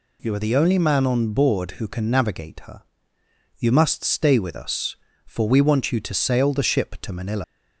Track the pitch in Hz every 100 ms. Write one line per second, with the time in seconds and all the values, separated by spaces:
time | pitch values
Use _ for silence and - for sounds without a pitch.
0 | _ _ 113 104 107 123 170 190 165 143
1 | 135 123 110 107 143 98 90 - 110 -
2 | 110 127 110 90 80 - - - _ _
3 | _ _ _ _ _ _ 117 135 160 -
4 | - - 151 127 90 58 - - - -
5 | _ _ - - 107 135 143 143 - 117
6 | - - - 123 139 139 131 - - -
7 | - 90 92 107 90 _ _ _